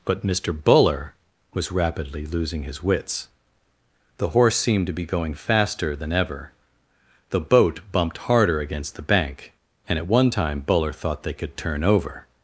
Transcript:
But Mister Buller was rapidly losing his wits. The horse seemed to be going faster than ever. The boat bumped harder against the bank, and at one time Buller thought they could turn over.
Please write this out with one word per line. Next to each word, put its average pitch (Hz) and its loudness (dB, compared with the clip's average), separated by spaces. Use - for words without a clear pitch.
But - -2
Mister 92 -2
Buller 78 4
was - -4
rapidly 78 -2
losing 78 -4
his 69 -10
wits. - -2
The 92 -2
horse 113 4
seemed 98 0
to 87 -4
be 85 -4
going 82 -2
faster 101 0
than 78 -6
ever. 76 -4
The 90 0
boat 92 4
bumped 85 0
harder 104 2
against 76 -6
the - -12
bank, 76 -2
and 82 0
at 82 -6
one 120 4
time 76 -2
Buller 78 0
thought 76 -6
they 78 -6
could - -8
turn 76 -4
over. 95 0